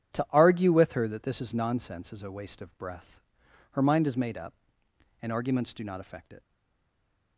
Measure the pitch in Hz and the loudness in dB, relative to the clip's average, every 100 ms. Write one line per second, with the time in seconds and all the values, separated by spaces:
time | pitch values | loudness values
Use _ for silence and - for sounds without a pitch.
0 | _ - 143 147 170 175 185 165 165 131 | _ -8 2 8 8 8 4 6 4 2
1 | 113 110 - 123 117 117 113 120 - 87 | -4 -4 -8 -6 -4 -2 -2 -4 -6 -12
2 | 90 104 101 98 101 - 92 _ 92 87 | -12 -12 -12 -10 -12 -12 -16 _ -12 -12
3 | - _ _ _ _ _ _ - 139 156 | -18 _ _ _ _ _ _ 2 4 4
4 | 151 123 120 92 85 _ _ _ _ _ | 2 -2 -4 -6 -14 _ _ _ _ _
5 | _ _ 117 113 123 127 117 - 107 92 | _ _ -6 -4 -2 -2 -2 -8 -10 -10
6 | - 90 _ - _ _ _ _ _ _ | -12 -18 _ -20 _ _ _ _ _ _
7 | _ _ _ | _ _ _